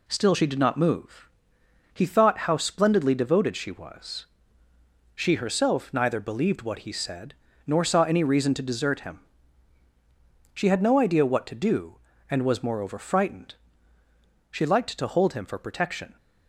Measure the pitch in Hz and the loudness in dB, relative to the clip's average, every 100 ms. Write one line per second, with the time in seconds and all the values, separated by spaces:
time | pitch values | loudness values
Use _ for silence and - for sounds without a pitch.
0 | _ - 202 165 156 135 131 - 165 95 | _ 0 2 4 0 2 2 4 2 0
1 | - - - _ _ _ _ _ _ - | -6 -20 -20 _ _ _ _ _ _ -4
2 | 180 - 220 - - 156 - - 214 208 | 0 4 4 4 -2 -2 -2 0 4 4
3 | 135 131 120 180 147 - - 87 80 - | 2 0 2 2 2 -4 -10 -12 -14 -16
4 | - - - _ _ _ _ _ _ _ | -14 -14 -16 _ _ _ _ _ _ _
5 | _ - - 139 117 - 277 156 - 123 | _ -4 -2 -2 -2 -2 0 0 -2 -2
6 | 123 113 101 110 180 180 113 104 110 - | 0 -2 -6 -2 -2 -2 -6 -8 -10 -10
7 | - 87 120 - _ _ - 156 170 175 | -10 -10 -16 -20 _ _ -2 -2 2 2
8 | 165 170 147 143 139 135 131 120 143 135 | 4 2 2 2 2 -2 -4 -4 -2 -4
9 | 95 85 _ _ _ _ _ _ _ _ | -8 -16 _ _ _ _ _ _ _ _
10 | _ _ _ _ _ - 196 190 214 277 | _ _ _ _ _ -2 2 4 4 4
11 | 220 165 135 127 - 117 202 135 82 - | 4 4 4 2 -2 -4 0 0 -4 -20
12 | _ _ _ 135 127 117 120 110 98 101 | _ _ _ -2 0 0 -2 -4 -6 -10
13 | - 190 202 95 90 - _ _ _ _ | -2 0 0 -6 -20 -20 _ _ _ _
14 | _ _ _ _ _ - 151 208 240 - | _ _ _ _ _ -6 0 0 -2 -8
15 | 127 170 185 120 95 - 110 - 175 - | -2 0 0 -2 -10 -10 -10 -4 -4 -4
16 | - _ _ _ | -14 _ _ _